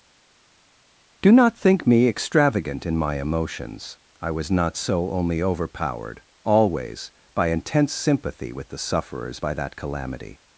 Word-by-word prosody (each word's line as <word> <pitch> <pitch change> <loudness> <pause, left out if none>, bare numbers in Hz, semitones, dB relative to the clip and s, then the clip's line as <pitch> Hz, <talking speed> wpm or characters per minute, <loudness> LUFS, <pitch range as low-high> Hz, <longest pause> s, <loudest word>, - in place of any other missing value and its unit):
Do 200 - +8
not 240 -2 +8
think 190 -7 +3
me 120 0 +6
extravagant 105 - +1
in 80 -1 -2
my 75 -3 -2
emotions. 80 +3 -6 0.2
I 85 - -4
was 80 +1 -5
not 85 -3 0
so 90 0 -1
only 85 -3 -2
overpowered, 90 -3 -4 0.2
always, 110 -1 +1 0.2
by 85 - +1
intense 145 - 0
sympathy 145 -3 -2
with - - -11
the - - -13
sufferers - - -5
by - - -4
that - - -7
calamity. 70 -3 -9
90 Hz, 135 wpm, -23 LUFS, 80-125 Hz, 0.2 s, Do